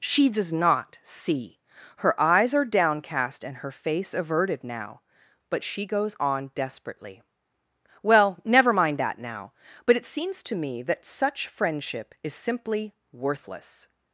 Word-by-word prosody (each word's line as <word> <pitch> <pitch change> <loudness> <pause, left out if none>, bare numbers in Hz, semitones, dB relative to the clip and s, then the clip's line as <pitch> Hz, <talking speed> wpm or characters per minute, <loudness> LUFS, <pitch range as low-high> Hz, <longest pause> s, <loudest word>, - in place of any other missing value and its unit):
She 285 -1 +6
does 210 -7 -2
not 170 +1 +2
see. - - -4 0.4
Her - - +2
eyes 190 - +5
are 285 0 +4
downcast 150 - 0
and 130 - -10
her 140 - -9
face 160 +7 -4
averted 165 0 -1
now, 115 -3 -9 0.5
but - - -2
she 200 - -2
goes 210 +1 -2
on 135 -1 -1
desperately. 130 -7 -8 0.8
"Well, 205 -4 +6
never 245 +1 +8
mind 165 -8 +2
that - - -2
now; 110 -4 -10 0.3
but 240 0 +7
it - - -8
seems 370 +5 -4
to 230 - -3
me 135 -8 -5
that - - -2
such 280 +1 -1
friendship 150 -3 -4
is 155 -2 -4
simply 220 -2 -3 0.2
worthless." 140 +2 -7
170 Hz, 145 wpm, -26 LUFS, 140-220 Hz, 0.8 s, never